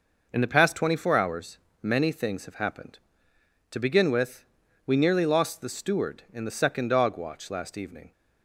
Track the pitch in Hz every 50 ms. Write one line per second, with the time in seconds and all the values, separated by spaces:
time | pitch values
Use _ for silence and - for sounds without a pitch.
0 | _ _ _ _ _ _ - 120 123 117 - 143 165 160 - - 160 160 165 156
1 | - 180 156 117 98 90 82 85 85 - - _ _ _ _ _ - 107 117 131
2 | 156 160 - - - 110 98 90 - - - - 107 98 - - - - - -
3 | _ _ _ _ _ _ _ _ _ _ _ _ _ _ - 117 113 131 135 196
4 | 196 156 120 120 127 123 - - _ _ _ _ _ _ _ _ _ - 135 139
5 | 147 170 185 180 170 151 151 160 160 160 - - - 123 - - - - 202 175
6 | 107 76 69 - - _ - 120 110 110 - - 160 139 - - 123 117 127 127
7 | 123 113 92 87 82 78 73 - - - 98 90 87 - - 104 98 85 85 78
8 | 80 - _ _ _ _ _ _